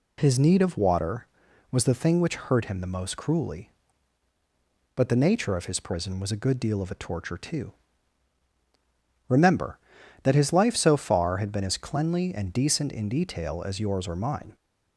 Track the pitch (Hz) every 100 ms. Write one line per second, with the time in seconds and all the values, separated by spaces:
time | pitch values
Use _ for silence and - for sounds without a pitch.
0 | _ - 147 123 151 185 185 110 98 87
1 | 82 120 - _ _ _ _ 131 - 123
2 | 165 170 170 - - 127 - 92 90 92
3 | 95 - - 165 127 120 - _ _ _
4 | _ _ _ _ _ _ _ _ _ -
5 | 123 120 156 233 - 90 - 92 - 87
6 | 95 95 95 107 131 135 113 104 95 101
7 | - 85 - 87 - 156 95 _ _ _
8 | _ _ _ _ _ _ _ _ _ _
9 | _ _ _ 127 180 135 69 - _ -
10 | - - 135 139 143 170 233 - 160 147
11 | - 95 87 95 104 104 98 - - 139
12 | 160 175 180 104 95 120 147 - 143 -
13 | 104 127 180 - 78 80 90 98 104 95
14 | 90 85 120 147 98 - _ _ _